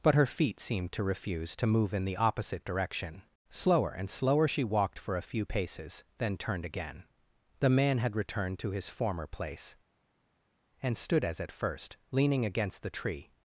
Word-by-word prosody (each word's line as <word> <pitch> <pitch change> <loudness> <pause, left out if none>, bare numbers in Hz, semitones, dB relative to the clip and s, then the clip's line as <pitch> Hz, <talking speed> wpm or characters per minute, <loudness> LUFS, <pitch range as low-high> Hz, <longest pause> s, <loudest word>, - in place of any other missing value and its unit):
But 155 -2 +7
her 145 -1 +8
feet 150 +3 0
seemed 90 -6 0
to 105 - -1
refuse 95 -4 -2
to 120 - +1
move 110 -2 +3
in 95 -2 0
the 95 -1 -3
opposite 110 -1 +1
direction. 85 +4 -3 0.3
Slower - - +4
and 95 +1 -6
slower 140 +8 +5
she 145 -2 +2
walked 105 -4 +1
for 95 - -3
a 90 - -2
few 110 -3 -3
paces, 95 -6 -3
then 100 -4 -1
turned 90 -1 -3
again. 80 - -7 0.6
The 135 - +5
man 135 0 +5
had 120 -2 0
returned 100 -3 -2
to 100 - -3
his 95 -2 -2
former 95 -10 -2
place, - - -4 1.1
and 125 -4 -1
stood - - +3
as - - -2
at - - -6
first, - - -3
leaning 135 -2 +3
against 105 -1 -2
the - - -5
tree. 70 - -4
105 Hz, 180 wpm, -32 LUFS, 95-125 Hz, 1.1 s, her